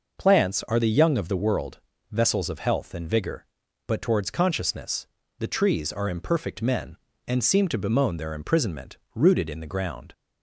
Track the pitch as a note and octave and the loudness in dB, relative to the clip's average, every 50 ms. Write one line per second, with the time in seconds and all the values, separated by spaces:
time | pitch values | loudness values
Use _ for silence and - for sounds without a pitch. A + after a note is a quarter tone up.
0 | _ _ _ - - F#3+ G3+ D#3+ G2+ F#2 G2+ - - - A2+ A#2+ A#2 A2+ A2 C3 | _ _ _ 0 4 6 6 6 4 2 -2 -6 -2 0 2 2 4 4 6 6
1 | D#3 E3 C#3+ A2 F2 F2 G2+ F2 G2 G#2+ G#2 D#2+ C#2+ C2 - - _ _ _ _ | 4 4 4 0 0 0 -2 0 2 2 2 0 -2 -4 -10 -14 _ _ _ _
2 | _ _ G#2 G#2+ A#2 - - G#2 E2+ - E2 - - B2+ G#2+ D2 - - - F2 | _ _ 0 0 0 2 0 -2 -2 -4 -6 -2 0 0 0 0 -2 -6 -8 -8
3 | E2 E2 G#2+ A2 F2+ F2 C#2 C2 _ _ _ _ _ _ _ _ _ - A2+ G#2 | -4 0 0 0 0 -2 -8 -8 _ _ _ _ _ _ _ _ _ -4 -4 -2
4 | - - A2+ G#2 G2 - - - F3+ F#3 - - - - - - C2 - - - | 0 0 0 0 0 -2 -2 0 0 0 0 -2 -4 -4 -6 -6 -8 -8 -8 -8
5 | - _ _ _ _ _ _ _ A2+ - - - G3+ G#3 C#3 E2 D2+ - - G2+ | -8 _ _ _ _ _ _ _ -6 -4 0 0 2 2 2 0 -2 -6 -4 -4
6 | G2+ G2+ F2 F2 - - E3+ D#3+ - G2 - - G#2+ B2+ B2+ F#2 D2+ - E2 _ | -2 -2 -2 -4 -2 -2 -2 -2 -2 -6 -6 -2 -2 0 0 -2 -4 -8 -16 _
7 | _ _ _ _ _ - B2 B2+ A2 - - G3+ G3+ E3+ - G#2 F#2+ G2+ A2 C3+ | _ _ _ _ _ -2 -2 0 0 2 2 2 2 2 0 -2 0 0 2 2
8 | C#3 G#2+ F2 D#2 D#2+ D#2 D#2 D2+ D2+ - D#3+ E3 B2+ G2+ D#2+ C#2 C2 - - _ | 2 0 0 -2 -4 -6 -6 -6 -2 0 0 0 2 -2 -4 -6 -10 -14 -18 _
9 | _ _ _ A2 C3 F#3 F#3 A2 E2 D#2 D2+ D#2+ D#2+ D2+ F#2 F#2+ F#2+ F2 C2+ A#1+ | _ _ _ 4 4 4 4 4 0 -2 -4 -8 -8 -4 -4 -2 -2 -2 -6 -8
10 | D2 E2 - _ _ _ _ _ | -12 -18 -20 _ _ _ _ _